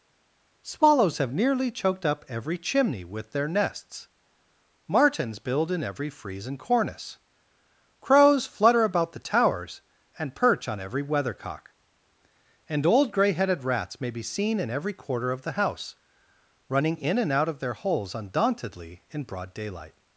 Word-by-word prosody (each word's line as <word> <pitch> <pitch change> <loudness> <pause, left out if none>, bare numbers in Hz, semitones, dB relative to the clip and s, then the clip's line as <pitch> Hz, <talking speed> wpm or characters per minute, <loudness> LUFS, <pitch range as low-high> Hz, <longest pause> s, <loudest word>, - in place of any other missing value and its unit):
Swallows 285 - +4
have 130 -3 -1
nearly 255 - +1
choked 190 -4 -2
up 150 0 -1
every 130 +9 -5
chimney 170 - 0
with 110 +4 -10
their 145 +3 -2
nests; 200 +6 -3 0.8
martins 200 - +3
build 150 +7 -1
in 175 -4 -2
every 145 +1 -5
frieze 100 -7 -10
and 135 0 -7
cornice; 235 - -1 0.8
crows 285 -1 +7
flutter 230 +2 +5
about 175 -5 +1
the - - -12
towers, - - 0 0.4
and 145 -4 -6
perch 250 - +3
on 110 -4 -5
every 125 +9 -4
weathercock; 145 -6 -4 1.0
and 150 -1 -2
old 245 - +5
gray 200 +1 +4
headed 185 -4 0
rats 130 0 -3
may 125 -2 -3
be 115 -1 -8
seen 210 - -1
in 130 - -3
every 145 - -3
quarter 125 -7 -4
of 130 +1 -5
the - - -5
house, - - -3 0.7
running 155 +5 +1
in 160 - 0
and 215 - 0
out 145 +4 +2
of 155 -4 -5
their 125 -2 -3
holes 150 - -3
undauntedly 100 - -3
in 150 -3 -7
broad 95 -2 -10
daylight. 90 -7 -10
150 Hz, 155 wpm, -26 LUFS, 120-205 Hz, 1.0 s, crows